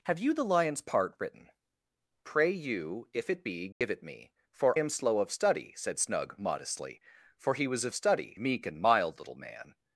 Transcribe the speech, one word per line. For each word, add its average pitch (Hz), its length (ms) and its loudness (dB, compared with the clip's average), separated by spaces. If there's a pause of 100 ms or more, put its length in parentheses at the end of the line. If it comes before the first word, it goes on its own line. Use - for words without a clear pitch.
"Have 170 120 0
you 254 160 0
the 311 100 0
lion's 170 380 2
part 95 380 0
written? - 300 -8 (720)
Pray 156 260 2
you, 117 640 -4
if 117 160 -4
it 180 160 -4
be, 90 240 -6
give 101 240 -4
it - 100 -4
me, 64 320 -18 (180)
for 135 280 4
am 151 160 2
slow 113 300 2
of 98 100 0
study," 160 460 0
said - 240 -4
Snug 76 380 -2
modestly, 76 640 -6 (380)
for 135 160 0
he 135 140 0
was 123 160 -2
a 123 80 -2
study - 440 0
meek 123 320 -2
and 78 120 -8
mild 95 380 4
little - 180 -12
man. 58 380 -14 (220)